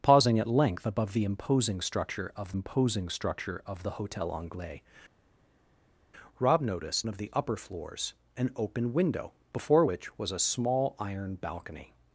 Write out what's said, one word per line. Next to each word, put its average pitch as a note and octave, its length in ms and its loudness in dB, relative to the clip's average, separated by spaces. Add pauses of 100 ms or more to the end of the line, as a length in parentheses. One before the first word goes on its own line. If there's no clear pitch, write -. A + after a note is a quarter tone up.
Pausing C3 380 8
at A2 80 2
length A#2 400 4
above G#2 260 0
the A2 120 2
imposing G2+ 540 0
structure - 560 -4
of F#2+ 180 -8
imposing G2+ 560 0
structure - 580 -4
of F2+ 180 -10
the G2+ 80 -4
Hotel F2 420 -6
Anglais, E2 500 -10 (1500)
Rob D3 240 4
noticed G2 460 -4
of G2+ 120 -6
the G#2 160 -6
upper C3 220 -2
floors - 580 -10 (200)
an B2+ 220 -2
open A#2+ 380 -4
window, D#3 380 0 (200)
before D#3 320 4
which G#2+ 340 -2
was G2 160 -6
a F#2 80 -4
small B2+ 600 0
iron G2 340 -4
balcony. E2 600 -10 (180)